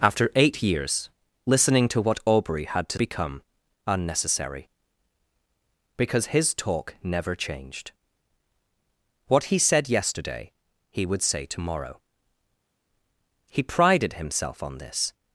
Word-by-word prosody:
After 105 +3 +4
eight 135 -1 +5
years, 75 -9 -1 0.3
listening 130 -1 +5
to 115 - +1
what 110 0 0
Aubrey 95 -9 +2
had 90 +1 -4
to - - -4
become 85 - -4 0.4
unnecessary. 80 -7 -1 1.3
Because 120 -1 0
his 155 +1 +3
talk - - -5
never 90 0 -3
changed. 65 -6 -8 1.3
What 135 +2 +4
he 195 - +1
said 150 -5 +5
yesterday 115 -7 -2 0.4
he 100 - -3
would 95 +1 -3
say 70 - +1
tomorrow. 80 -6 -8 1.5
He 140 - -2
prided 175 +6 +4
himself 75 -3 -5
on 70 -2 -8
this. - - -3
100 Hz, 115 wpm, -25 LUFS, 80-130 Hz, 1.5 s, eight